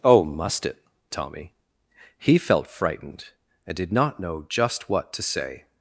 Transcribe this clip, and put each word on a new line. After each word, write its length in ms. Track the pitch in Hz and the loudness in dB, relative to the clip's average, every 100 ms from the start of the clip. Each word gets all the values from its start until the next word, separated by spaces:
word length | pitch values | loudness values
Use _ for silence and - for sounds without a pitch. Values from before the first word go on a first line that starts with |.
"Oh, 200 | 131 120 | 8 8
must 420 | 78 76 90 - | 6 -4 -4 -4
it?" 180 | 71 - _ _ _ | -6 -8 _ _ _
Tommy. 420 | - 71 76 78 _ _ _ _ _ - _ | -10 -8 -10 -16 _ _ _ _ _ -20 _
He 200 | - 170 | 2 2
felt 300 | - 80 - | 4 2 2
frightened, 640 | - 87 - 71 - - _ _ _ | -4 -4 -4 -12 -16 -20 _ _ _
and 100 | - | -10
did 160 | 82 87 | -6 -2
not 280 | 110 147 - | 0 0 -2
know 260 | 90 80 76 | -8 -8 -6
just 400 | - 120 - - | -2 -2 -2 -2
what 240 | 95 - | -2 -2
to 80 | - | -10
say. 440 | - - 65 65 _ _ | -6 -6 -8 -12 _ _